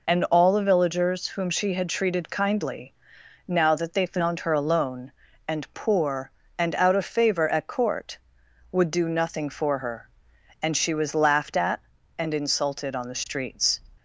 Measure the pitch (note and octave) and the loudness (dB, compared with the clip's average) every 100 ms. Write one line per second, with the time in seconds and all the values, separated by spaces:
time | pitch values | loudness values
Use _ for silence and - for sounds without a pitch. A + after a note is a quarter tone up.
0 | - F3+ E3+ F3 F3+ G#3 G3 F3+ F3 F3 | 2 0 4 6 6 4 4 4 4 2
1 | F3 F#3 - - F#3 - G#3 F#3 F3+ - | 0 -2 -6 -6 -4 -2 -2 -2 -4 -2
2 | F#3+ F3 E3+ - G3+ G#3 D3+ A#2+ - _ | -2 -2 -4 -2 0 0 -4 -8 -14 _
3 | _ - - - - F3 D#3 D#3 E3 G3+ | _ -20 -20 -20 -2 2 4 2 0 -2
4 | F3+ F#3 E3+ E3+ E3+ D3+ D3 E3 C3+ B2+ | -2 0 0 -2 0 0 2 2 0 -6
5 | B2+ _ _ _ - D#3 - - - G3+ | -12 _ _ _ -6 -6 -6 -6 0 2
6 | D3 C3+ C3 _ _ - E3+ - F3+ G3 | 0 -2 -8 _ _ -4 -2 2 2 2
7 | F3+ - A#3 E3+ D#3 D#3+ - - B3 E2+ | 0 0 2 2 0 0 -2 -2 0 -2
8 | - - _ _ _ _ - F#3 E3+ E3+ | -8 -18 _ _ _ _ -4 0 0 0
9 | E3 E3 E3 E3 D3 - D3+ C#3 B2 A#2 | 0 0 -2 -4 -6 -2 0 0 -2 -6
10 | - _ _ _ _ - D#3+ D3+ - D#3 | -14 _ _ _ _ -6 -2 0 0 0
11 | D3+ D#3 D3+ D3 - F3+ F3 - _ _ | 0 2 4 4 2 -2 0 -4 _ _
12 | _ - D#3+ D3+ C#3+ - C#3+ C#3 C#3 B2+ | _ -6 -4 -2 -2 -2 -2 -4 -6 -6
13 | B2 B2+ - C#3 B2+ - - - - - | -8 -10 -6 -6 -8 -4 -4 -4 -10 -20